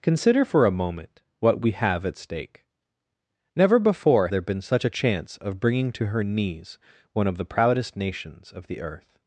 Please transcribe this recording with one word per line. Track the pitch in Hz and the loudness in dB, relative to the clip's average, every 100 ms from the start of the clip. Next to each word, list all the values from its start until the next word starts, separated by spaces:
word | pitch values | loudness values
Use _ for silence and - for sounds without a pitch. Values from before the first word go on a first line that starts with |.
Consider | - 160 233 247 | 0 2 4 4
for | 269 160 | 2 4
a | 110 | 4
moment | 90 90 85 80 _ _ _ | 2 -4 -6 -14 _ _ _
what | 113 - | 2 2
we | 113 | 0
have | 104 104 87 92 | 0 -2 0 -4
at | - | -8
stake. | - 82 69 _ _ _ _ _ _ _ _ _ _ | -12 -12 -12 _ _ _ _ _ _ _ _ _ _
Never | - 190 240 | 0 4 4
before | 214 190 160 117 90 | 2 2 4 4 2
there | 98 | -2
been | 90 98 | -2 -6
such | - 127 | -2 -2
a | 127 | -2
chance | - 127 92 76 - | -2 -2 -2 -6 -10
of | 101 95 | -10 -2
bringing | 120 127 127 | 0 0 -4
to | - 107 | -4 -4
her | 113 | -2
knees | 104 107 98 80 - - _ _ _ | -2 -2 -4 -6 -14 -20 _ _ _
one | 110 98 | -2 -2
of | 87 | -2
the | |
proudest | 90 - 117 123 117 101 | -4 2 2 2 -4 -6
nations | 98 92 80 76 - | -6 -6 -14 -18 -18
of | 87 - | -18 -12
the | - | -10
earth. | 80 76 _ _ | -10 -12 _ _